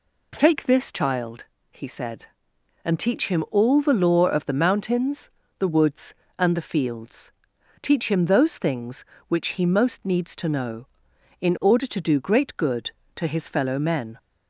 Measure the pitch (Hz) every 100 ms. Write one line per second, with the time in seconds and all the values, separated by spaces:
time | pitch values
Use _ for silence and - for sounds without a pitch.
0 | _ _ _ - 311 311 - 254 - -
1 | 139 127 117 117 - _ _ - 127 -
2 | 120 113 - _ _ _ _ _ - 165
3 | 233 226 - 170 - 202 233 285 285 226
4 | 175 175 180 151 - 135 170 208 190 240
5 | 262 285 - _ _ _ 190 156 156 -
6 | - - _ - 180 170 - 156 127 117
7 | 113 - - _ _ _ _ _ - 277
8 | - 190 175 196 320 - 160 127 120 -
9 | - - _ 170 - - 175 190 247 -
10 | 196 180 175 - 165 143 123 113 123 _
11 | _ _ _ _ 180 180 196 240 269 196
12 | 160 147 156 226 277 - 147 120 - _
13 | _ - 160 160 - 156 131 135 156 160
14 | 113 113 _ _